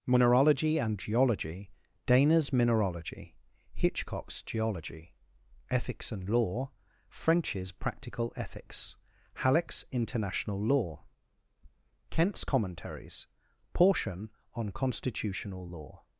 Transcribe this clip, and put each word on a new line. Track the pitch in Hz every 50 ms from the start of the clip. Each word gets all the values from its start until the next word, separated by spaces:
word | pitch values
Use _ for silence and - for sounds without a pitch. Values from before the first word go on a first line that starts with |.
| _
Mineralogy | 127 127 123 127 120 120 127 139 156 147 - 156 156 156 156
and | - 110 107
Geology... | - - - 107 120 135 127 107 - - 78 82 95 101 - - _ _ _ _ _ _
Dana's | - 127 131 139 147 160 165 147 -
Mineralogy. | - 123 120 120 117 110 104 95 87 85 82 - - - 87 - _ - - - _ _ _ - -
Hitchcock's | - - 175 - - - - 117 87 - - - - -
Geology. | - - 110 110 113 101 85 78 - 82 80 78 - _ _ _ _ _ _ _ _ - - - -
Ethics | 127 123 - - 110 - - - 117
and | 95 90 98
Law... | 110 123 117 90 92 113 135 - _ _ _ _ _ _ _ _
French's | - - - - 165 175 - - - 95 92 92 -
Practical | _ - 127 - - - 113 - - 117 117 -
Ethics. | 123 117 - - 101 - - - - - - - _ _ _ _ _ _ _ _
Halleck's | - - 131 135 165 - - - - - -
International | - 123 113 - - 117 107 98 - - - - 101 98
Law. | 104 113 139 139 101 85 78 - - - _ _ _ _ _ _ _ _ _ _ _ - _ _ _ _ _ _ _ _
Kent's | - - 170 202 - - -
Commentaries | - - 127 104 92 87 - - 90 78 67 55 - - - - _ _ _ _ _ _ _ _ _ _
(portion | - 175 196 190 - - 107 87 87 107 110 _ _ _ _ _
on | 120 110 104
Constitutional | - - 135 131 120 - - 127 - - - 104 95 - - 101 95 92 90
Law). | 87 87 80 76 71 92 - _ _ _